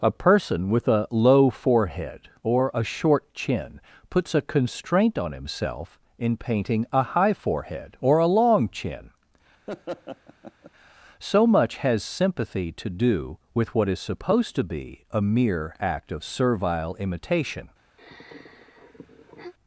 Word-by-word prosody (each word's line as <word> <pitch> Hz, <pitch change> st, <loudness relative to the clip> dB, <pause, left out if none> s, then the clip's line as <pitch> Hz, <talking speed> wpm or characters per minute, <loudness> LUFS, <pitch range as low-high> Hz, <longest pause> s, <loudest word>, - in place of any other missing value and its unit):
A -, -, +5 dB
person 175 Hz, -, +2 dB
with 120 Hz, +1 st, +1 dB
a 105 Hz, 0 st, +3 dB
low 130 Hz, +4 st, +6 dB
forehead 115 Hz, -, -1 dB
or 125 Hz, +4 st, +1 dB
a 115 Hz, -1 st, -1 dB
short 145 Hz, +6 st, +1 dB
chin -, -, -4 dB, 0.3 s
puts 180 Hz, -2 st, -1 dB
a 155 Hz, -, +3 dB
constraint 175 Hz, -, 0 dB
on -, -, -4 dB
himself 70 Hz, +2 st, -8 dB, 0.2 s
in 115 Hz, -1 st, -1 dB
painting 110 Hz, 0 st, -2 dB
a 135 Hz, 0 st, +3 dB
high 185 Hz, -, +2 dB
forehead -, -, -6 dB
or 140 Hz, +4 st, +5 dB
a 165 Hz, -, +4 dB
long 220 Hz, +5 st, +5 dB
chin. -, -, -10 dB, 2.1 s
So 205 Hz, +3 st, +3 dB
much 225 Hz, -4 st, +4 dB
has 120 Hz, -7 st, 0 dB
sympathy 115 Hz, -, -2 dB
to 110 Hz, -, -9 dB
do 90 Hz, -, -1 dB
with 115 Hz, -1 st, -2 dB
what 105 Hz, -3 st, +2 dB
is 95 Hz, -, -2 dB
supposed 220 Hz, +6 st, -1 dB
to 135 Hz, -, 0 dB
be 70 Hz, -, -11 dB
a 110 Hz, -, -1 dB
mere 100 Hz, -7 st, 0 dB
act -, -, -4 dB
of -, -, -8 dB
servile 90 Hz, -10 st, -1 dB
imitation 100 Hz, -, -3 dB
120 Hz, 130 wpm, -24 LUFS, 100-160 Hz, 2.1 s, low